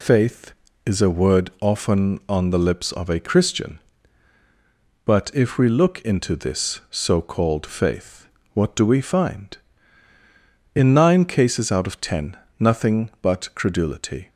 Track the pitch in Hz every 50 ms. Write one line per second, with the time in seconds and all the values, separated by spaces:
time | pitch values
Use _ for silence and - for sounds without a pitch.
0 | - - 127 107 107 123 - - - - - _ _ _ _ _ _ - 101 95
1 | 107 92 85 85 92 95 95 92 90 - _ _ 104 104 104 - - - 104 98
2 | 98 98 98 - _ - 101 92 90 90 90 87 87 90 87 - - - - -
3 | 87 90 85 85 - - - 180 180 - - - - - 78 - _ _ _ _
4 | _ _ _ _ _ _ _ _ _ _ _ _ _ _ _ _ _ _ _ _
5 | _ - 107 98 - - - 139 127 117 - - 127 120 113 131 180 180 - -
6 | - 113 101 87 - - 85 71 - 65 64 - - - - - _ _ - -
7 | - - 95 85 - - - - 87 80 76 78 - - - - 98 80 57 -
8 | - - - - - _ _ _ _ _ _ 104 101 - _ - 110 107 127 135
9 | 131 - - 185 180 - - 98 98 - - - _ _ _ _ _ _ _ _
10 | _ _ _ _ _ _ _ _ _ _ _ _ _ _ _ 147 131 131 135 147
11 | 160 170 175 185 180 175 - - 127 120 - - 110 - 107 92 92 95 - _
12 | - - 95 78 73 73 92 - _ _ _ _ 110 113 113 - - 113 110 110
13 | 113 110 _ _ - 92 92 - - - _ - - 101 87 92 82 76 62 -
14 | - - - - 90 _ _